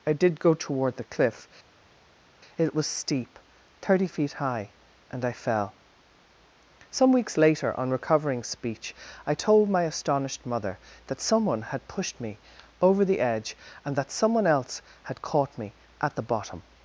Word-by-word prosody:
I 155 - +3
did 165 +1 +3
go 165 -2 +5
toward 135 -5 -2
the - - -7
cliff: - - -1 1.1
it 160 -2 +1
was 155 -1 +1
steep, 130 -6 -3 0.4
thirty 190 -1 +3
feet 150 -3 -4
high, 115 -7 -3 0.4
and 125 -2 -4
I 120 - -1
fell. 110 -6 -2 1.1
Some 260 -1 +5
weeks 245 -8 +1
later, 155 0 +4
on 130 0 -2
recovering 135 -1 +1
speech, 110 0 -7 0.3
I 150 - +2
told 215 +5 +5
my 180 -3 +3
astonished 140 -5 -2
mother 105 -6 -4 0.3
that 135 - -6
'someone 195 - +1
had 135 - -6
pushed 195 -3 -5
me' 110 -3 -9 0.4
over 195 +2 +6
the 190 0 +1
edge, 115 -2 -1 0.3
and 145 -1 -3
that 140 -1 -1
someone 220 -2 +2
else 140 -5 +2 0.2
'had - - -9
caught 140 -2 -1
me' 105 -3 -9 0.3
at - - -1
the - - -3
bottom! - - -4
145 Hz, 155 wpm, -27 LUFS, 125-175 Hz, 1.1 s, over